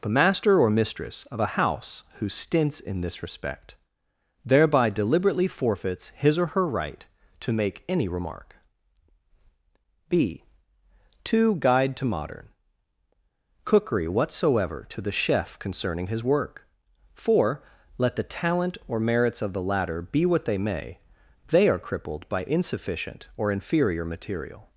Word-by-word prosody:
The 110 - -5
master 195 - +5
or 110 - +6
mistress 110 0 -2
of - - -10
a - - +1
house - - -2 0.2
who 105 - -3
stints 155 - +1
in 95 -3 -6
this 90 0 -6
respect - - -9 0.7
thereby 135 -2 +6
deliberately 170 - +2
forfeits 100 - -3
his 150 +4 +3
or 175 - +2
her 185 +2 +1
right 155 - -5 0.3
to - - -2
make 105 -4 -2
any 175 - 0
remark 90 -2 -8 1.5
B - - +1 0.8
two 225 -1 +4
GUIDE 130 -1 +3
TO 135 - -4
MODERN 75 - -5 1.2
COOKERY 210 - +3
whatsoever 85 - 0
to - - -9
the - - -4
chef - - 0
concerning 90 -2 -4
his 115 +2 -4
work, 140 +3 -1 0.5
for, - - +2 0.4
let 125 -1 +1
the - - -1
talent 175 +1 -1
or 115 -1 -2
merits 120 +1 +2
of 105 -3 -3
the 95 -1 -4
latter 90 -3 -2
be 145 - 0
what 170 -3 +2
they 100 - 0
may, 95 - -5 0.5
they - - +6
are - - +3
crippled 75 0 -8
by 95 - -2
insufficient 165 +5 -3
or 105 - -1
inferior 100 - 0
material. 85 0 -8
115 Hz, 140 wpm, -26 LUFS, 95-160 Hz, 1.5 s, or